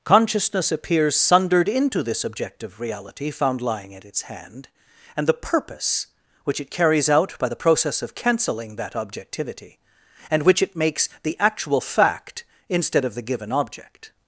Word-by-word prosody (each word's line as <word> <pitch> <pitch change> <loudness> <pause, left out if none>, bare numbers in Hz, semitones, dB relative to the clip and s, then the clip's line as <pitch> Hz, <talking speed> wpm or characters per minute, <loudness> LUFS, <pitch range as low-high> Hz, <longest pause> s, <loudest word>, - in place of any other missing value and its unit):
Consciousness 210 -3 +4
appears 155 -1 +1
sundered 180 0 +5
into 260 +4 +1
this 115 -1 -2
objective 105 - -8
reality 110 +5 -7
found 135 -4 -1
lying 110 -5 -5
at 95 +1 -17
its 100 - -3
hand, 130 +5 -14 0.5
and - - -2
the 480 - +6
purpose, 475 - -1 0.4
which 140 -1 -2
it 140 -1 -10
carries 155 -4 +3
out 150 +5 +3
by 125 - -1
the 120 - -6
process 160 -2 +3
of - - -8
cancelling 165 - -1
that - - -7
objectivity, - - -8 0.5
and 155 -1 +2
which 185 +2 +6
it 195 -2 -2
makes 160 -1 +1
the 155 +1 -3
actual 210 +1 +2
fact 470 0 +1 0.2
instead 175 -6 +1
of 125 -5 -4
the 120 - -7
given 115 -2 -5
object. 145 - -5
155 Hz, 160 wpm, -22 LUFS, 125-185 Hz, 0.5 s, the